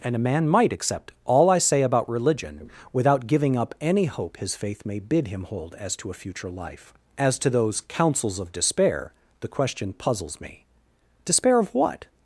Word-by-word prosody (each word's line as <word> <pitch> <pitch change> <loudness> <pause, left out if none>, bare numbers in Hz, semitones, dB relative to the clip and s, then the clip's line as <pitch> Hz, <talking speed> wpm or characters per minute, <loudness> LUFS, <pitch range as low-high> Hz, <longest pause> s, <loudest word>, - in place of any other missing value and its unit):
And 125 -1 -3
a 115 +1 -1
man 150 +5 +1
might - - +5
accept - - -4
all 135 +9 +6
I 185 -2 +5
say 155 -5 +4
about 120 -3 +1
religion 120 - -2 0.2
without 130 -1 +2
giving 145 -3 +2
up 115 - -3
any 185 +6 +2
hope 120 - -7
his 95 -3 -4
faith 105 +1 -8
may 105 -1 -6
bid 155 +12 -1
him 95 -2 -9
hold - - -11
as - - -5
to - - -10
a - - -9
future 95 0 -11
life. 90 -2 -13 0.2
As 135 -2 +2
to 140 - +1
those 115 -4 +1
"counsels 140 - 0
of 90 -3 -9
despair" 85 -2 +1 0.3
the - - -7
question 130 -8 -4
puzzles - - -4
me. 60 - -16 0.6
Despair 245 +8 +5
of 230 +1 -2
what? 255 - 0
125 Hz, 190 wpm, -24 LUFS, 100-150 Hz, 0.6 s, all